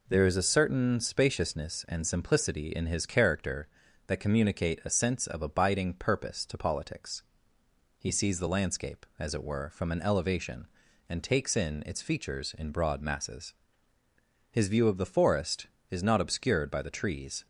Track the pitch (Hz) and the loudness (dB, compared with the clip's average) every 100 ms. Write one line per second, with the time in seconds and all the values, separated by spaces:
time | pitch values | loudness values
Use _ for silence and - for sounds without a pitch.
0 | - 95 95 92 - 156 151 135 123 120 | 4 6 6 4 2 4 4 2 2 2
1 | - - 135 - 85 78 78 - - 85 | 0 2 2 2 -2 -2 -8 -8 -6 -4
2 | 80 87 80 151 - 78 78 82 82 85 | -2 -2 2 0 2 -4 -4 -4 -2 -2
3 | - - 104 73 71 67 73 _ _ _ | 0 4 4 2 -4 -6 -8 _ _ _
4 | - 95 104 113 104 - 85 - - - | -4 -2 2 4 4 2 0 0 -2 0
5 | 120 127 - 80 80 - 95 98 92 90 | 0 0 -4 -4 -4 2 2 2 -2 -2
6 | - 98 - - - - 87 71 - - | -2 -2 -2 -10 -10 -4 -2 -2 -6 -14
7 | - - _ _ _ _ _ _ _ _ | -12 -14 _ _ _ _ _ _ _ _
8 | 92 - 101 87 90 95 92 - 69 71 | -4 0 0 0 0 0 0 -2 -8 -10
9 | - - 78 76 69 71 73 - 87 82 | -20 -8 -6 -4 -4 -6 -6 -4 -2 0
10 | 92 101 87 90 - 62 - _ _ _ | 2 0 2 -2 -4 -12 -14 _ _ _
11 | _ 85 - 135 - - 80 76 - - | _ -6 0 0 2 -2 0 -4 -6 -10
12 | - 160 - 67 67 - 80 80 80 71 | -4 -4 -4 -6 -8 -8 -6 0 0 0
13 | 73 71 - 60 - _ _ _ _ _ | -4 -4 -6 -12 -16 _ _ _ _ _
14 | _ _ _ _ _ 120 98 110 113 92 | _ _ _ _ _ 0 2 6 4 4
15 | 92 - 165 76 73 - - _ _ 90 | 0 4 4 4 0 -8 -10 _ _ -2
16 | 101 107 82 - 131 90 71 73 71 - | 2 2 2 -2 0 0 0 -4 -6 -4
17 | 107 71 67 - | -4 -4 -8 -12